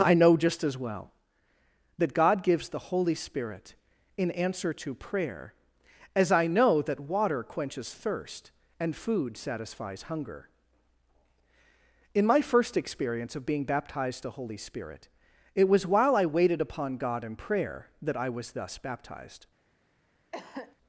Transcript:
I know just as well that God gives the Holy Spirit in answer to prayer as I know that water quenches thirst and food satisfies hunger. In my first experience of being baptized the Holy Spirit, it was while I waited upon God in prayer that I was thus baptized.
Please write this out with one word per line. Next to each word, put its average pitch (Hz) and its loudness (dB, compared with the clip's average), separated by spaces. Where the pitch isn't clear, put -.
I 165 6
know 170 8
just 165 0
as 139 -2
well 113 -8
that 165 0
God 180 4
gives 170 2
the 147 -8
Holy 180 0
Spirit 113 -8
in 180 0
answer 180 -4
to 139 -8
prayer 117 -6
as 190 4
I 165 4
know 175 4
that 139 -4
water 156 -2
quenches 135 -8
thirst - -8
and 165 -2
food 151 -2
satisfies 110 -8
hunger. 120 -10
In 202 4
my 262 6
first 240 2
experience 120 -4
of 135 -8
being 147 -2
baptized 139 -4
the 127 -8
Holy 110 -10
Spirit, - -12
it 190 4
was 190 4
while 226 4
I 196 4
waited 170 4
upon 139 -4
God 120 -4
in 110 -8
prayer 110 -4
that 147 -4
I 127 -2
was 120 -8
thus 101 -8
baptized. - -12